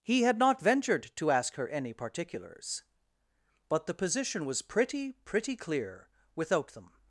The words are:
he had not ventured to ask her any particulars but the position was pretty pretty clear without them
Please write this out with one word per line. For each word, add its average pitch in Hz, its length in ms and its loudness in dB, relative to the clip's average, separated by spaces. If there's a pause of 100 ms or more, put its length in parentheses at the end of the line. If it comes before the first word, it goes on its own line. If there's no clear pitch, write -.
he 247 200 4
had 240 140 4
not 262 240 4
ventured 220 540 2
to 156 160 2
ask 123 240 2
her 127 120 -4
any 131 260 -4
particulars 110 880 -8 (840)
but 156 160 0
the - 80 -6
position 190 540 -2
was 131 160 -4
pretty 269 480 -2
pretty 226 440 -4
clear 120 540 -6 (240)
without 160 360 0
them 92 260 -20 (140)